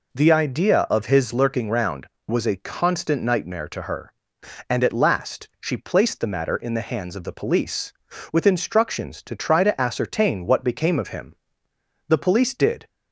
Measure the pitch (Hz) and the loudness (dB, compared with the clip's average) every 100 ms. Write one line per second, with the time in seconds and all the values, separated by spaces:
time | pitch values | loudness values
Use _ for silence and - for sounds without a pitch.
0 | _ 123 156 156 151 131 202 135 - 107 | _ 2 4 4 2 0 4 4 4 0
1 | 107 139 117 120 135 131 110 117 104 69 | 4 2 4 0 0 0 -2 0 -2 -4
2 | - _ - 117 110 98 - - 175 175 | -12 _ -4 -2 0 -2 -6 -2 -2 0
3 | - 143 110 120 80 90 76 95 87 76 | -2 -2 0 -2 -2 -8 -8 -8 -6 -8
4 | 71 _ _ _ - - - 123 123 117 | -8 _ _ _ -20 -20 -4 2 2 4
5 | 156 131 - - - _ - 123 - 180 | 2 2 -6 -14 -18 _ -8 -6 0 2
6 | 233 - 107 90 82 87 120 117 104 117 | 2 -2 -4 -2 -2 -4 -2 -4 -4 -6
7 | 90 92 87 - 110 170 - - - _ | -6 -8 -10 -8 -2 0 -2 -8 -10 _
8 | _ - - 233 208 180 - 220 226 - | _ -18 -2 2 2 2 0 0 0 -4
9 | 78 - - 104 - 160 196 - 127 - | -8 -10 -10 -8 2 4 4 2 -2 -2
10 | 117 - 214 101 87 127 127 117 160 156 | -4 0 0 0 2 2 2 0 0 0
11 | 95 80 62 _ _ _ _ _ _ _ | -2 -8 -12 _ _ _ _ _ _ _
12 | - 156 185 214 254 - 135 78 - _ | 0 0 2 2 0 2 2 2 -12 _
13 | _ | _